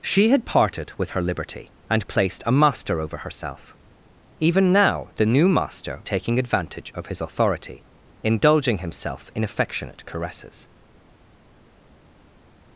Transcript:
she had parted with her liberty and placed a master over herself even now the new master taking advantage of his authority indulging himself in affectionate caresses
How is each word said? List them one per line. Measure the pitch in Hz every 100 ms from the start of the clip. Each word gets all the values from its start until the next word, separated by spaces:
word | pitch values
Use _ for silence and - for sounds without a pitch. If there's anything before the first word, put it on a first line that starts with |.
she | - 190 220
had | 269
parted | - 139 104 - 76 -
with | 92
her | 95
liberty | 90 80 78 - - _ -
and | 110 -
placed | - 95 -
a | -
master | 135 151 - - 85
over | 78 76
herself | 85 - 76 67 - - - _ _ _ _ -
even | 160 170 185
now | 190 180 80 65 -
the |
new | 107 127 180
master | 143 76 - - 69
taking | - 95 - 120
advantage | 123 104 82 - -
of | - -
his | 95
authority | 78 - 110 80 - 65 - - _ -
indulging | 110 110 151 156 131 98
himself | 90 - 80 67 - -
in |
affectionate | 110 - 120 - 69 - -
caresses | 82 85 - - - - - - - - - - - - - - _ _ - - - - - - - -